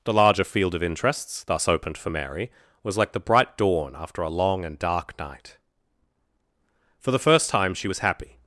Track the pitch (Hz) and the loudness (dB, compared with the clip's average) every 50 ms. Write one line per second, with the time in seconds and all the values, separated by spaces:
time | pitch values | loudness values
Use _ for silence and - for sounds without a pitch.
0 | _ - 107 107 107 107 101 98 95 - - 107 95 90 85 82 87 85 80 - | _ 2 4 6 6 6 6 4 0 0 0 0 0 0 0 -2 -4 -4 -4 0
1 | - 127 151 - - - - - - - 85 80 - - 85 78 - 80 78 - | 0 -2 -2 -2 -10 -12 -12 -14 -4 -4 -2 0 2 0 0 0 -2 -8 -12 -8
2 | - - 80 78 69 67 71 85 113 127 _ _ _ _ _ _ _ 107 95 107 | -8 -6 -6 -6 -6 -6 -8 -8 -8 -10 _ _ _ _ _ _ _ -4 0 0
3 | 104 - - - - - 113 123 131 - _ - 107 98 90 82 73 67 67 76 | -2 -2 -2 -8 0 4 4 4 4 2 _ 0 2 2 2 0 -2 -4 -10 -12
4 | 80 - _ - 85 80 82 87 92 95 95 95 87 80 78 73 - 85 87 87 | -14 -12 _ -6 -6 -4 0 0 0 0 0 -2 -4 -10 -8 -4 -2 -2 -2 -2
5 | 82 - - - 78 71 69 - _ - - _ _ _ _ _ _ _ _ _ | -4 -6 -14 -12 -12 -12 -12 -18 _ -20 -20 _ _ _ _ _ _ _ _ _
6 | _ _ _ _ _ _ _ _ _ _ _ _ _ _ _ _ _ _ _ _ | _ _ _ _ _ _ _ _ _ _ _ _ _ _ _ _ _ _ _ _
7 | - 135 127 127 - 151 160 156 - - - 107 95 92 90 - - 98 92 - | -2 -2 -2 2 4 4 4 4 4 2 0 2 2 0 -2 -4 -4 -6 -4 0
8 | - 98 90 - - - - _ _ | 0 -2 -2 -2 -8 -18 -20 _ _